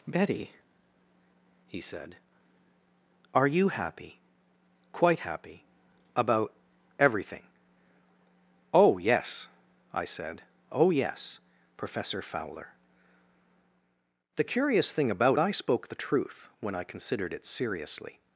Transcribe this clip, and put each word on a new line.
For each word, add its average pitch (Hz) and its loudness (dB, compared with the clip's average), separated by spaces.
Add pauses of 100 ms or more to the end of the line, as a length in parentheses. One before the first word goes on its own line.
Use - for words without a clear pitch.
"'Betty,' 170 -2 (1160)
he 95 -10
said, 80 -12 (1160)
'are 131 6
you 180 2
happy, 85 -8 (720)
quite 170 4
happy, 82 -10 (500)
about 110 2 (460)
everything?' 113 2 (1300)
"'Oh 165 8
yes!' 101 0 (460)
I 87 -2
said. 82 -10 (280)
'Oh 156 4
yes, 131 -4 (380)
Professor - -6
Fowler!' 78 -10 (1600)
The 151 0
curious 247 2
thing 135 2
about 113 4
I 185 2
spoke - 0
the - -10
truth - -2 (100)
when 101 -4
I 90 -4
considered 95 -6
it 78 -12
seriously. - -6 (160)